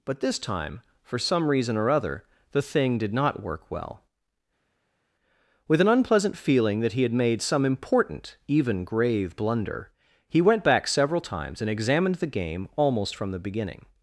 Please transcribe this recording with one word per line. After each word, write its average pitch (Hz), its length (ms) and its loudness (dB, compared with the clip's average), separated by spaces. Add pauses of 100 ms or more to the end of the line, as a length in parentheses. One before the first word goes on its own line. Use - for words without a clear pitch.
But 143 140 -4
this - 200 -2
time 80 420 -6 (220)
for - 160 -6
some 170 300 0
reason 123 280 2
or 110 120 2
other 127 360 -2 (260)
the 143 100 0
thing 131 360 0
did 107 160 -2
not 139 280 0
work 85 300 -10
well. - 320 -10 (1600)
With 156 140 4
an 190 60 6
unpleasant 220 500 2
feeling 113 440 2
that 113 120 0
he 127 100 0
had 117 100 0
made 117 280 2
some 139 240 0
important, - 720 -2 (100)
even 123 380 0
grave 110 520 -2
blunder, 110 560 -4 (360)
he 165 140 2
went 208 220 4
back 123 240 4
several 147 340 0
times 71 400 -8
and 107 80 -2
examined 139 460 0
the 175 100 -4
game 92 500 -6
almost 123 400 0
from 98 160 -6
the 92 80 -6
beginning. 98 460 -8 (160)